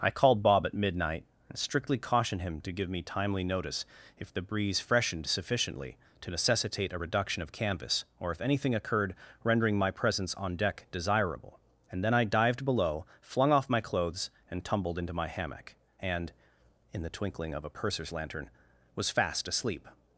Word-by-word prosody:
I - - +6
called 130 -6 +6
Bob 100 -2 +7
at - - -2
midnight, 90 -6 -1 0.2
and - - -10
strictly 140 -2 0
cautioned 115 -5 +1
him 85 -4 -5
to 95 - -7
give 95 0 -3
me 90 -2 -4
timely 100 -2 -2
notice 90 -3 -2 0.3
if - - -12
the - - -2
breeze 100 0 0
freshened 95 -11 +2
sufficiently 65 -1 0 0.3
to - - -8
necessitate 95 -3 +2
a 90 - -5
reduction 85 -2 -1
of - - -12
canvas, - - 0 0.2
or 90 - -2
if 85 - -8
anything 135 0 +2
occurred 105 -3 0 0.3
rendering 115 -2 +4
my 95 -1 +3
presence 100 -4 +1
on 95 -2 -4
deck - - -1
desirable; 95 0 0 0.3
and 90 - -4
then 110 +2 +3
I 120 0 +6
dived 115 +5 +3
below, 115 - +1
flung 135 +3 +3
off 140 -2 +5
my 115 -2 +3
clothes, 85 -2 -2 0.2
and 90 +1 -6
tumbled 90 -5 -1
into 90 0 -4
my 85 -2 -2
hammock, 80 - -8 0.2
and 85 -3 -3 0.6
"in - - -5
the 85 - -5
twinkling 80 -6 -5
of 75 +2 -7
a - - -7
purser's - - -4
lantern" 80 -2 -7 0.4
was - - +1
fast - - +1
asleep. - - -1
95 Hz, 180 wpm, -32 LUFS, 85-115 Hz, 0.6 s, Bob